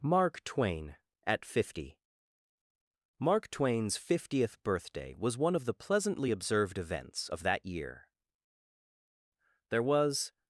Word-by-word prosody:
MARK 180 +3 +3
TWAIN 80 - -2 0.3
AT - - +2
FIFTY 65 - -3 1.2
Mark 205 +6 +3
Twain's 115 -8 +1
fiftieth 140 -9 0
birthday 65 0 -3
was 120 - -1
one 165 +5 +3
of 170 -7 0
the 115 - 0
pleasantly 195 - +1
observed 105 -1 +1
events 90 -4 -5
of - - -7
that - - +2
year. 90 -3 -9 1.6
There 115 +1 +3
was 145 +1 +3
125 Hz, 115 wpm, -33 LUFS, 100-155 Hz, 1.6 s, MARK